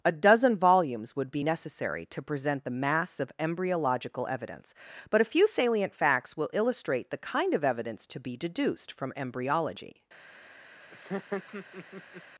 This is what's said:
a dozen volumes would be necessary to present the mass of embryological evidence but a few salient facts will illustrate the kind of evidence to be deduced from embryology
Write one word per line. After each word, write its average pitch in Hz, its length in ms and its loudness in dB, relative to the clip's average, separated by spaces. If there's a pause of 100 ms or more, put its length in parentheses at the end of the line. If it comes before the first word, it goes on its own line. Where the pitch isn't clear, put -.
a 175 80 4
dozen 214 460 6
volumes 165 580 4
would 135 140 -2
be 143 140 -2
necessary 131 640 -4
to - 180 -10
present 143 420 -4
the 131 60 -6
mass 139 500 -2
of 135 200 -4
embryological 160 880 -2
evidence 117 480 -10 (340)
but 214 120 4
a 226 40 6
few 349 220 4
salient 233 480 0
facts 139 420 2
will 151 160 -2
illustrate 190 560 -2
the 139 80 -6
kind 330 380 -2
of 160 80 0
evidence 117 440 -2
to - 120 -12
be 123 180 -8
deduced 175 560 -4
from 135 240 -8
embryology 131 880 -4 (2250)